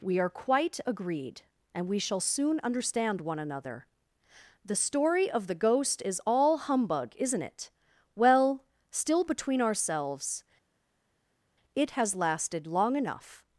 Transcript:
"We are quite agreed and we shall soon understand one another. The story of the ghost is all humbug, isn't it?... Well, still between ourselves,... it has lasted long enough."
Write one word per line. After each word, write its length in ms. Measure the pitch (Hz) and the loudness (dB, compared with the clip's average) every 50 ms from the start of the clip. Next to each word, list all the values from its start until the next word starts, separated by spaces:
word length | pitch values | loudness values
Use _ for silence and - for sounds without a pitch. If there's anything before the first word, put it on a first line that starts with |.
"We 160 | - 190 180 | 0 0 2
are 140 | 180 180 180 | 2 2 0
quite 480 | _ - - - 262 277 320 349 - - - | _ -6 0 2 2 2 2 0 -4 -4 -4
agreed 560 | 262 220 - 190 175 170 147 131 123 - - _ _ _ _ _ _ - | -4 -4 -4 -4 -4 -4 -4 -6 -8 -12 -16 _ _ _ _ _ _ -6
and 120 | 165 180 | -6 -2
we 120 | 180 202 202 | -2 -2 -2
shall 200 | - - 208 185 | -2 -2 -2 -2
soon 400 | - - - - 285 302 320 302 - | 0 0 0 0 0 0 0 0 -2
understand 580 | 247 240 247 233 - - 233 226 220 202 175 | -2 -4 -2 -4 -2 -2 -2 -2 -2 -2 -4
one 160 | 156 165 160 | -4 -6 -6
another. 480 | 151 151 151 143 139 131 135 117 123 - _ _ _ _ _ _ _ _ _ - - - - _ _ _ | -6 -6 -6 -8 -8 -8 -10 -12 -12 -14 _ _ _ _ _ _ _ _ _ -20 -20 -20 -20 _ _ _
The 100 | 190 208 | -4 -2
story 560 | - - - - 285 294 320 339 370 381 381 | 0 0 0 2 2 4 4 4 2 2 2
of 160 | - 240 196 | 0 -2 -2
the 80 | 180 180 | -2 -4
ghost 460 | 160 220 220 233 277 277 - - - - | 2 4 4 4 4 2 0 -2 -2 -2
is 180 | 196 190 - - | -4 -4 -2 -2
all 320 | 220 233 262 285 302 320 | 0 2 4 4 4 4
humbug, 560 | 285 - - 277 262 240 175 165 143 123 113 - | 2 0 0 2 2 2 2 0 -2 -2 -6 -4
isn't 240 | - 262 254 262 190 | -4 -2 -2 0 -2
it?... 300 | 139 - _ - - - _ _ _ _ _ _ _ _ _ | -4 -6 _ -14 -18 -18 _ _ _ _ _ _ _ _ _
Well, 500 | 202 233 254 262 262 262 269 277 269 _ _ _ _ _ _ | 4 6 6 6 6 6 4 0 -2 _ _ _ _ _ _
still 340 | - - - - 311 349 359 | -8 -6 0 2 2 2 2
between 380 | 339 269 - - 277 262 254 | 0 -4 -4 -2 -2 0 2
ourselves,... 840 | 240 220 214 - - - 160 151 143 139 143 143 - - - - _ _ _ _ _ _ _ _ _ _ _ _ _ _ _ _ _ _ _ _ _ _ _ _ _ _ _ | 2 2 2 0 -2 -2 -2 -2 -2 -4 -6 -6 -6 -6 -6 -8 _ _ _ _ _ _ _ _ _ _ _ _ _ _ _ _ _ _ _ _ _ _ _ _ _ _ _
it 180 | 262 294 285 | -2 -2 0
has 240 | - 269 233 202 196 | 0 -2 0 0 0
lasted 520 | 185 175 160 156 160 - - - 165 151 | 0 0 0 0 0 -4 -4 -4 -6 -6
long 300 | 160 165 180 202 240 262 | -2 0 2 2 2 2
enough." 480 | 294 262 165 - - - - - - _ _ _ | 0 -2 -2 -4 -8 -12 -20 -20 -20 _ _ _